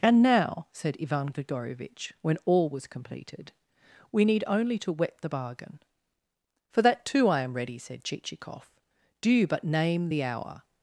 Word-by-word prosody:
"And 235 +1 +8
now," 220 -9 +4
said 150 -4 -5
Ivan 145 -3 -2
Grigorievitch 135 -4 -8
when 160 0 0
all 180 -3 +4
was 135 -2 -9
completed, 125 -1 -14 0.6
"we 210 -1 +4
need 215 0 +3
only 220 +3 0
to 190 - -3
wet 170 0 -3
the 165 - -6
bargain." 130 0 -9 0.9
"For 225 - +3
that 245 +1 +4
too 270 -4 +4
I 170 -9 +3
am 130 -1 -6
ready," 125 -1 -6
said 125 - -14
Chichikov. - - -9 0.5
"Do 225 - +2
you 240 -4 +6
but - - -3
name 170 +2 0
the 155 -3 -1
hour. 120 -3 -7
160 Hz, 165 wpm, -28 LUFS, 135-210 Hz, 0.9 s, And